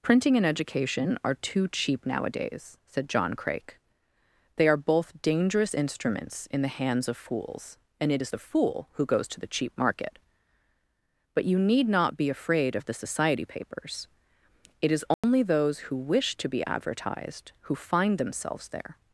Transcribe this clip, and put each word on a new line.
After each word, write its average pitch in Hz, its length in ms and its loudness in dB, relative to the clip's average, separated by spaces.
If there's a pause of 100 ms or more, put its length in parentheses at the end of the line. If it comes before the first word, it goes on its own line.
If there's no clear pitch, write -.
"Printing 254 340 6
and 214 100 4
education 156 760 0
are 131 120 0
too - 320 -2
cheap - 400 -2
nowadays," - 800 -4
said 135 200 -4
John 92 280 0
Craik. - 420 -8 (760)
"They 160 120 6
are 156 100 6
both 160 440 2
dangerous 185 540 2
instruments - 760 -2
in 139 140 -2
the 135 120 -4
hands 127 320 0
of 120 80 -2
fools, - 600 -8 (220)
and 151 120 2
it 135 120 0
is 131 100 -4
the - 100 -6
fool - 560 -2
who 147 120 0
goes 123 240 0
to - 100 -12
the - 80 -10
cheap - 300 -4
market. - 420 0 (1120)
But - 120 0
you 185 120 4
need 220 300 4
not 190 300 2
be 143 120 0
afraid 139 460 0
of 104 100 -2
the 113 80 -4
Society 147 520 0
papers. - 640 -12 (720)
It 151 100 2
is 156 180 0
only 247 340 4
those 151 440 2
who 139 80 -4
wish 147 420 0
to - 120 -4
be 127 160 -2
advertised - 960 -6
who - 140 -2
find 185 420 2
themselves - 500 -4
there." - 300 -12 (160)